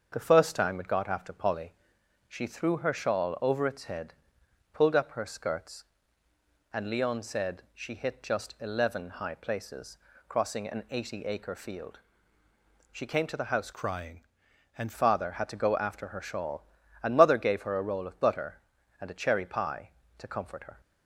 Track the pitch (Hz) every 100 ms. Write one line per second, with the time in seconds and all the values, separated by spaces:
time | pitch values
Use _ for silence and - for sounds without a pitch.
0 | _ 117 - 160 156 - 92 95 92 95
1 | 98 92 - 90 101 82 82 _ _ _
2 | _ _ _ - 120 - 165 165 160 -
3 | 131 98 87 85 131 135 139 135 - 85
4 | 82 _ _ _ _ _ _ - 156 156
5 | 135 - 104 - - 82 - - - _
6 | _ _ _ _ _ _ _ 110 104 117
7 | 127 117 110 113 95 90 - - - 117
8 | 131 - - 107 - - 107 110 117 95
9 | 87 - 92 80 - 101 - 67 - -
10 | _ - _ 117 107 113 101 110 - 127
11 | 113 104 104 101 - 92 - 92 78 -
12 | _ _ _ _ _ _ _ _ _ -
13 | 123 156 160 147 117 123 - - 107 90
14 | 82 85 _ _ _ _ _ - 117 -
15 | 120 101 90 90 107 104 107 107 104 -
16 | 98 98 - 101 80 73 _ _ _ -
17 | 113 127 160 123 110 101 - 98 101 95
18 | 92 - 123 - 73 - _ _ _ _
19 | 95 90 - 104 90 - 87 67 - _
20 | _ - - - 90 - - - _ _